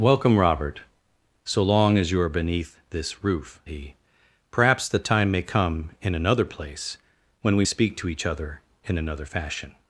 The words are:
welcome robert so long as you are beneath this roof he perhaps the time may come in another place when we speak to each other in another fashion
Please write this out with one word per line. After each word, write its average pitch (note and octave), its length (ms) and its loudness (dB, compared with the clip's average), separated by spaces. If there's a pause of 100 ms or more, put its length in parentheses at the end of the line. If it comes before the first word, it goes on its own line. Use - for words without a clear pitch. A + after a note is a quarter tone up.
welcome B2 380 4
robert D2+ 400 2 (640)
so - 160 -2
long G#2 380 4
as F2 100 0
you F#2 120 0
are E2+ 140 -2
beneath E2+ 400 -4 (140)
this - 340 -8
roof F2+ 420 -4
he C#2+ 300 -12 (560)
perhaps B2 360 2
the G2+ 120 0
time G2+ 320 2
may F#2 100 0
come D#2+ 480 -2 (100)
in F#2+ 140 -4
another F#2+ 320 0
place - 520 -12 (440)
when G2+ 140 2
we G2+ 100 4
speak G#2+ 320 0
to F#2 140 -6
each D#2+ 140 -8
other D2+ 380 -6 (220)
in F2 160 -2
another D2+ 260 -6
fashion D2 520 -10 (140)